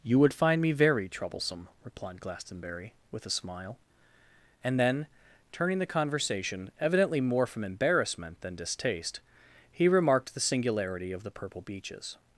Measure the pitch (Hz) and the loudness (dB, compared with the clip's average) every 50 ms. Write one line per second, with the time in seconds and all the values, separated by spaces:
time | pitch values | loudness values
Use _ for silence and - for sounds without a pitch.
0 | - 113 120 135 147 139 - - 165 160 165 165 165 160 151 139 147 156 143 113 | 2 4 6 8 8 6 6 4 4 4 4 4 2 0 4 6 6 6 6 2
1 | 95 92 - - - 87 - - - - 92 85 90 - _ _ _ - _ - | -2 -4 -6 -8 -8 -8 -6 -6 -6 -6 -6 -8 -12 -16 _ _ _ -18 _ -10
2 | - 92 90 90 - 95 87 - - - 95 90 87 87 87 87 90 110 _ _ | -10 -10 -10 -10 -10 -10 -8 -8 -10 -12 -12 -10 -8 -8 -8 -8 -10 -12 _ _
3 | _ _ - 110 - 101 - - - 92 87 90 95 95 120 _ _ _ _ _ | _ _ -10 -10 -6 -4 -6 -6 -6 -8 -10 -10 -10 -12 -12 _ _ _ _ _
4 | _ _ _ _ _ _ _ _ _ _ _ _ - 127 131 127 123 127 127 143 | _ _ _ _ _ _ _ _ _ _ _ _ -2 0 2 4 4 4 2 0
5 | 151 - _ _ _ - - _ _ _ - - 170 180 190 190 185 - - 160 | -6 -8 _ _ _ -20 -20 _ _ _ -4 -2 0 0 0 -2 -2 -2 0 0
6 | 151 147 147 143 - - 110 98 92 - 101 92 92 - _ - 156 160 180 185 | 0 0 0 -2 -2 -2 -2 -4 -4 -6 -6 -8 -10 -12 _ -2 0 2 4 4
7 | 196 170 160 143 131 127 123 127 127 - - 117 107 98 95 - 131 151 180 160 | 4 4 2 2 2 2 4 2 2 2 0 -6 -6 -6 -2 0 2 4 4 4
8 | 113 - - - 87 82 87 _ - 92 90 85 85 - - - - 131 101 82 | 2 0 -4 -8 -10 -12 -12 _ -10 -8 -8 -8 -6 -6 -6 -2 -2 -2 -2 -2
9 | - - - - _ _ _ - - - - - - _ _ - 170 180 185 190 | -6 -10 -10 -10 _ _ _ -20 -20 -20 -20 -20 -20 _ _ 2 4 6 6 6
10 | 170 147 135 127 - - - 135 - - 135 127 120 123 110 107 98 92 92 90 | 6 6 4 4 2 -2 -6 -4 -2 0 0 2 2 2 0 0 -2 -2 -4 -6
11 | 92 92 92 92 104 104 _ - 101 95 - 90 90 - 101 95 - - - 98 | -6 -6 -6 -6 -8 -12 _ -10 -12 -10 -10 -12 -10 -8 -10 -10 -10 -12 -14 -12
12 | - - - _ _ _ _ | -12 -14 -14 _ _ _ _